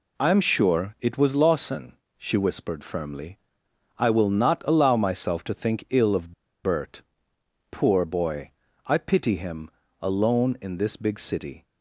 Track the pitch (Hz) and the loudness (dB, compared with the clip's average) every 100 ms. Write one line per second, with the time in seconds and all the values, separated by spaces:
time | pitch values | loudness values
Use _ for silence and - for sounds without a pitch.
0 | _ _ 139 196 - - 98 82 98 - | _ _ 2 4 2 2 4 2 -2 -4
1 | 120 123 139 139 156 160 - 139 120 _ | -4 2 0 4 4 4 -2 -6 -10 _
2 | _ _ - 107 95 - - 78 - 87 | _ _ -2 0 0 -2 -8 -8 -8 -8
3 | 76 71 78 98 _ _ _ _ _ - | -8 -8 -12 -14 _ _ _ _ _ -2
4 | 120 113 101 101 123 170 - 160 139 117 | 2 2 2 2 2 0 0 2 4 4
5 | 101 95 - 85 - 101 117 113 - 131 | 0 -2 -4 -4 -6 -4 -2 -4 -2 2
6 | 110 98 85 87 _ _ 98 82 69 - | 2 2 -4 -20 _ _ -2 -2 -4 -16
7 | _ _ _ _ _ _ _ - 135 95 | _ _ _ _ _ _ _ 0 2 2
8 | 85 87 85 73 69 _ _ _ - 156 | 2 -2 -2 -4 -10 _ _ _ -2 -2
9 | - 185 127 90 90 80 78 _ _ _ | 0 0 0 -2 -4 -8 -12 _ _ _
10 | 95 98 110 120 127 123 98 90 107 - | -4 0 2 2 0 -2 -8 -4 -4 -2
11 | 107 104 - 85 76 80 _ _ | -4 -4 -6 -6 -8 -14 _ _